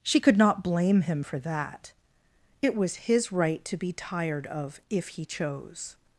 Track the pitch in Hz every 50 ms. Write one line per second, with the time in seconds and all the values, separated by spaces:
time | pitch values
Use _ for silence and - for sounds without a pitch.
0 | _ - - 294 - 285 214 196 220 208 - - - 180 170 170 175 185 202 196
1 | 151 160 165 147 139 - - 139 127 165 160 151 143 - - - - - _ _
2 | _ _ _ _ _ _ _ _ _ _ _ _ - 269 - 214 190 175 - -
3 | - - 233 233 226 - 190 180 170 160 160 - _ - - 160 185 180 170 -
4 | - - 190 175 165 160 151 147 139 - - 151 143 135 139 - _ _ 220 202
5 | - - - - 156 - - - 165 147 139 139 - - 170 - - - - _
6 | _ _ _